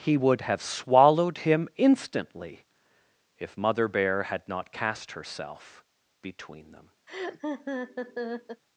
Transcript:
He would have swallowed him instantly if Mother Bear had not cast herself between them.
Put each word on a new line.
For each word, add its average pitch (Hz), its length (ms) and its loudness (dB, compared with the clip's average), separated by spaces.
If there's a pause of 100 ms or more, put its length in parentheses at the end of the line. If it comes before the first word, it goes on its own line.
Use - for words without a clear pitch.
He 151 140 2
would 131 280 2
have 101 180 -2
swallowed 151 760 4
him 160 360 2
instantly 90 840 0 (760)
if 87 220 -12
Mother 110 300 0
Bear 98 360 0
had - 240 -8
not 92 240 -8
cast - 420 -6
herself - 760 -14 (340)
between 78 500 -16
them. 78 200 -20 (1900)